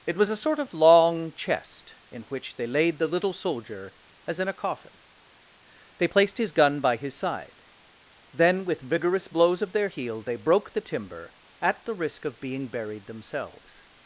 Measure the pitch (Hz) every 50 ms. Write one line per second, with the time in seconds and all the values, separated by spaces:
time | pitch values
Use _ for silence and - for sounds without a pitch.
0 | _ - 165 175 208 196 220 208 - 311 311 294 285 - - 160 156 160 170 170
1 | 165 170 170 165 165 160 - - - 190 147 85 - - - - - - - -
2 | - - - 120 110 - 135 131 - - - - 120 117 123 147 165 170 156 143
3 | 165 151 160 180 185 196 175 - - 185 151 117 110 - 110 98 98 95 - -
4 | - - - - - - 165 165 190 190 185 - - 190 147 - - - - -
5 | - _ - - - - - - - - - - - - - - - - - -
6 | 175 165 - 202 196 202 - - 226 190 - 165 151 143 143 147 135 127 120 107
7 | 143 139 - - - 180 143 95 73 - - - - - - - - - - _
8 | - - - - - - - 127 165 175 185 190 190 180 156 - 135 123 151 165
9 | 156 180 180 190 - - 156 165 170 175 180 175 214 180 185 208 208 190 - 151
10 | 127 117 110 110 107 123 120 110 104 151 170 208 - - - 214 - - 165 127
11 | 104 90 87 82 82 - - - - - - - - 180 208 - - 233 220 185
12 | 165 143 - - - 151 123 - - 131 131 135 139 117 107 120 110 107 107 107
13 | 98 - 113 113 107 - - 143 110 82 - - - - - - - - - -
14 | -